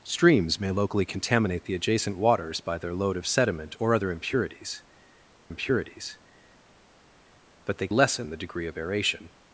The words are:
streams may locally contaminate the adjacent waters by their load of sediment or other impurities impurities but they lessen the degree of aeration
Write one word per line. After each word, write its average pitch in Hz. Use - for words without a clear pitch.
streams 107
may 98
locally 98
contaminate 98
the 98
adjacent 104
waters 101
by 85
their 87
load 95
of 87
sediment 85
or 113
other 98
impurities -
impurities -
but -
they 95
lessen 120
the 80
degree 85
of 80
aeration 87